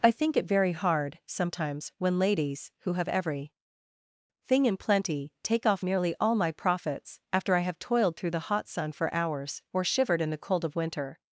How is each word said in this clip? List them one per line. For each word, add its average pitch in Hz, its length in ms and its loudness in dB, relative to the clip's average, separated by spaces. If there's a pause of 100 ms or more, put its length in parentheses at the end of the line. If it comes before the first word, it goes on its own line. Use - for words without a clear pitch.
I 226 60 8
think 302 260 0
it - 120 2
very 196 240 4
hard, 160 560 -2
sometimes, 151 720 -4
when 180 180 0
ladies, 165 640 0
who 175 140 -4
have 175 140 -2
every 151 460 -4 (880)
thing 269 220 4
in 202 100 2
plenty, 170 680 0
take 233 240 0
off 196 180 0
nearly 180 380 0
all 226 160 2
my 170 160 0
profits, - 680 -4 (140)
after 185 240 2
I 175 40 2
have 175 200 -4
toiled 226 340 2
through 170 160 -4
the 165 180 -4
hot - 200 -2
sun 156 240 -4
for - 200 -2
hours, 156 500 -4 (100)
or 185 100 0
shivered 180 380 2
in 156 100 0
the 156 60 -2
cold 175 260 -2
of 160 140 -4
winter. 160 420 -4 (200)